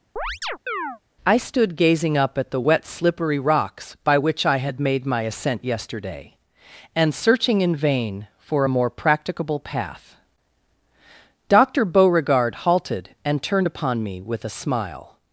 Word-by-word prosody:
I 210 +5 +6
stood 230 - 0
gazing 165 -2 +3
up 135 0 +1
at 135 - -2
the 130 -2 -3
wet, 160 +4 +3
slippery 165 -4 -1
rocks 150 +2 -1
by 145 -1 +5
which 155 +2 0
I 135 - +4
had 135 0 -5
made 135 -1 -1
my 120 -4 -1
ascent 110 +3 -4
yesterday, 105 - -7 0.6
and 160 -2 +2
searching 225 -2 +3
in 175 -2 +2
vain 120 -9 -2
for 145 -3 -1
a 135 - +3
more 125 -2 +1
practicable 150 +1 -1
path. - - -8 1.3
Doctor 255 +5 +6
Beauregard 165 - +4
halted 175 +1 0
and 145 -2 -1
turned 195 -3 +1
upon 130 -8 -2
me 95 -4 -7
with 115 +3 -7
a 110 - -6
smile. 105 - -6
145 Hz, 140 wpm, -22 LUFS, 125-170 Hz, 1.3 s, I